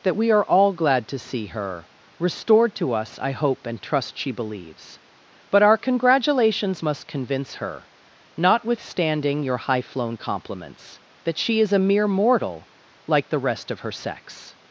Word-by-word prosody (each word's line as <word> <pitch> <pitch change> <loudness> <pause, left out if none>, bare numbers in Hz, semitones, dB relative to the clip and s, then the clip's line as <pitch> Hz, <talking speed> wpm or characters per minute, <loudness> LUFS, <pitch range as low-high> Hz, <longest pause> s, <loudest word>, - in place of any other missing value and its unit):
That 185 - +1
we 225 +2 +2
are 210 -1 +5
all 200 +1 +5
glad 135 -9 +1
to 135 - -6
see 115 -3 -7
her 95 -5 -8 0.3
restored 215 +6 +3
to 125 - -2
us 110 0 -4
I 135 - -2
hope 135 -1 -2
and 115 0 -7
trust 140 -4 -3
she 135 - -3
believes; 105 -9 -11 0.5
but 200 +1 +6
our 215 +1 +8
congratulations 245 - +2
must 150 -3 -3
convince 135 -1 -5
her, - - -9 0.5
notwithstanding 165 -8 +1
your 130 -2 -1
high 130 +1 0
flown 120 -2 -6
compliments, - - -9 0.2
that 165 -2 -3
she 225 -1 +1
is 210 -2 +2
a 200 - +5
mere 200 +2 +3
mortal, 205 +6 +1 0.4
like - - +2
the - - 0
rest - - -3
of - - -6
her - - -7
sex." - - -11
160 Hz, 165 wpm, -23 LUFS, 130-210 Hz, 0.5 s, our